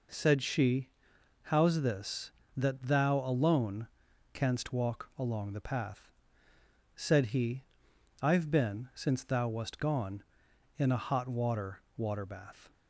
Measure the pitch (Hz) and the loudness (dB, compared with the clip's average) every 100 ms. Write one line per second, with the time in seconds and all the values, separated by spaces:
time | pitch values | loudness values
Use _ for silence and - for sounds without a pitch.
0 | _ - 156 139 - - 127 127 131 _ | _ 0 4 4 2 2 4 2 -4 _
1 | _ _ _ _ - 156 170 165 135 98 | _ _ _ _ 0 4 4 4 0 -2
2 | - - - _ _ - 135 131 127 143 | -8 -10 -12 _ _ -4 -2 -2 0 2
3 | 139 139 131 127 156 156 107 101 113 _ | 4 0 0 2 4 4 0 -4 -10 _
4 | _ _ _ - 131 123 - 123 120 113 | _ _ _ -2 -2 0 -4 -2 -2 -4
5 | - - 127 110 101 104 - 131 101 98 | -14 -6 -4 -2 -4 -8 -6 -4 -4 -10
6 | - _ _ _ _ _ _ _ _ - | -20 _ _ _ _ _ _ _ _ -12
7 | - 147 120 127 117 131 _ _ _ _ | 2 2 4 0 -2 -4 _ _ _ _
8 | _ _ 139 180 156 156 113 104 127 - | _ _ 2 2 2 2 2 -2 -10 -6
9 | - 131 - 127 120 113 113 - 147 143 | 0 0 0 -2 -2 -4 -6 -4 -2 -2
10 | 98 98 _ _ _ _ _ - 135 123 | -2 -8 _ _ _ _ _ 0 2 2
11 | - 135 127 120 120 113 95 98 _ - | 0 -2 -2 -2 0 0 -4 -10 _ -4
12 | 107 104 95 95 95 - - _ | -2 -2 -6 -10 -14 -20 -20 _